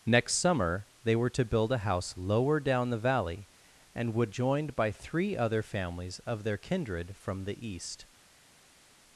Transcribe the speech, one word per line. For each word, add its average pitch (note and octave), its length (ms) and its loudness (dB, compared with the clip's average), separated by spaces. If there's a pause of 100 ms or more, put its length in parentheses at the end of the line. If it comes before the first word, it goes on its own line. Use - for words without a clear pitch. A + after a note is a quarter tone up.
Next A#2+ 300 4
summer G#2 520 2 (160)
they A2+ 120 4
were A#2+ 140 2
to B2+ 160 2
build A2 260 2
a B2+ 80 0
house F#2 380 -2
lower A#2 420 2
down B2+ 300 0
the A#2+ 80 0
valley G2+ 500 0 (460)
and A#2 200 -2
would A2+ 180 2
joined C3+ 460 -2
by A2 160 2
three F#3 460 -4
other A2 260 0
families F2+ 640 -6
of A2 180 -6
their G#2 120 0
kindred G2 600 -4
from F#2+ 280 -6
the G2+ 220 -8
East. - 400 -10 (1080)